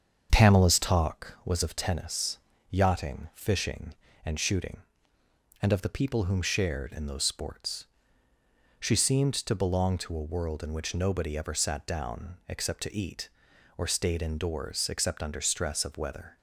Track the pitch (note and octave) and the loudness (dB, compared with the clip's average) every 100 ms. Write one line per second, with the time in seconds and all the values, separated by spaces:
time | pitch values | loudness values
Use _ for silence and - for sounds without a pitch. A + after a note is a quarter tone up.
0 | _ _ _ - A2 G2 F#2 - - F2+ | _ _ _ 8 10 10 8 6 4 2
1 | D#2 - - - - F2 E2 - - E2 | 2 -4 -16 -12 -4 -2 -2 -4 -2 -4
2 | E2 - - - _ _ _ F#2 F#2+ F2 | -4 -4 -4 -6 _ _ _ 4 4 4
3 | D2+ C2 D2+ - - F#2+ - - D2+ - | -4 -8 -12 -6 -2 0 -2 -6 -12 -14
4 | _ _ D#2+ D#2 - F#2+ - - _ _ | _ _ -6 -2 0 -2 -2 -12 _ _
5 | _ _ _ _ _ _ G#2 G2 - - | _ _ _ _ _ _ 2 2 0 -2
6 | C3+ A#2 F#2 F#2+ - - F2+ C#2 B1 - | -2 0 0 0 0 0 0 -2 -6 -8
7 | D2 C2+ - - C2+ - - - - _ | -8 -4 -4 -4 -10 -8 -10 -10 -14 _
8 | _ _ _ _ _ _ _ _ - A2 | _ _ _ _ _ _ _ _ 0 2
9 | - C3+ C#3 - - G2 F#2+ F2+ F#2 F2+ | 4 4 2 0 -2 0 2 4 2 2
10 | - E2 D2+ F2 E2+ D#2 D2+ D#2 - F2 | -2 -6 -4 -4 -4 -4 -4 -4 -4 0
11 | F#2+ F2+ D2+ D2+ D#2 D2+ - D2 - E2 | 0 0 -2 -4 -4 -2 -2 -2 -4 -4
12 | A#1+ A#1 E2 F2+ - - - E2+ - G#2 | -4 -8 -12 -14 -12 -6 -6 -6 -6 -6
13 | E2 - - _ _ - - - F2 - | -6 -8 -14 _ _ -20 -20 -6 -4 0
14 | F2+ E2+ E2 D#2 F2 D#2 - - - - | 0 0 -2 -2 -4 -4 -6 -4 -4 -2
15 | F2+ - D2+ - - - D#2+ D2+ D2 D2+ | -2 -2 -6 -4 -4 -2 -2 -2 -6 -6
16 | D2 - - _ | -8 -8 -16 _